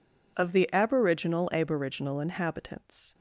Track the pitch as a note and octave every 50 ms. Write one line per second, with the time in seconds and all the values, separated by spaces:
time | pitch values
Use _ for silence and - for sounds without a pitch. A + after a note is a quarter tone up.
0 | _ _ _ _ _ _ _ - F3+ F3 F3 F#3+ F3+ - - F#3+ G#3+ A3 C#4 C4
1 | A#3 F3 E3+ D#3+ - E3+ E3+ E3+ F3+ - - D#3+ D#3+ D#3 D#3 C#3+ C#3 C3+ - -
2 | C#3 C#3 C#3 C#3+ D3 E3+ F#3 - F3 E3 - - - - - - _ _ - -
3 | - - _ _